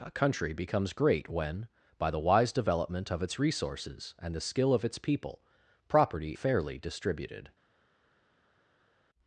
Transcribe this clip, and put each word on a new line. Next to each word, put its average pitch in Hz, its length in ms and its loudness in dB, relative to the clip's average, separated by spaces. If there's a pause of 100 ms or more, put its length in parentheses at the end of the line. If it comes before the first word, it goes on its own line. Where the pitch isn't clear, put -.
A - 60 -10
country 135 420 0
becomes 92 420 -2
great 127 360 2
when, 82 380 -4 (320)
by 80 100 0
the 78 100 -2
wise 101 320 6
development 90 600 0
of 87 100 -2
its 90 160 -4
resources 73 800 -4
and 85 160 -6
the 80 80 -4
skill 131 320 2
of 117 100 2
its 117 140 -4
people, - 460 -4 (440)
property 80 500 4
fairly 82 460 0
distributed. - 720 -6 (1800)